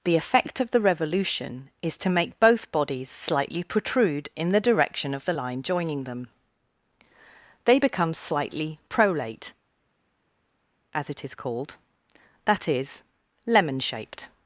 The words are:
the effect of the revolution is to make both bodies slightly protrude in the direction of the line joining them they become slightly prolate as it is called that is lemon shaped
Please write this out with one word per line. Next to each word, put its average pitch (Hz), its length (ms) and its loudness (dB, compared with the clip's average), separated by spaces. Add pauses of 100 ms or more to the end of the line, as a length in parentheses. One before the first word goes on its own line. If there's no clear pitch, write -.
the 170 120 4
effect - 440 0
of 247 120 -2
the 240 100 4
revolution 156 880 -2 (140)
is 160 140 -2
to - 120 0
make 175 300 0
both 226 320 4
bodies 139 400 -2
slightly 160 520 -2
protrude 175 720 0
in 165 140 -2
the 202 140 4
direction 160 500 2
of 139 120 -8
the 180 80 0
line 127 300 -4
joining 160 440 -2
them 123 240 -10 (1400)
they 247 160 6
become 175 340 0
slightly 156 760 -4
prolate 147 640 0 (1400)
as 147 160 -4
it - 160 -8
is 135 80 -8
called 127 440 -8 (680)
that 208 240 2
is 135 320 -2 (460)
lemon 170 320 2
shaped - 500 -8 (160)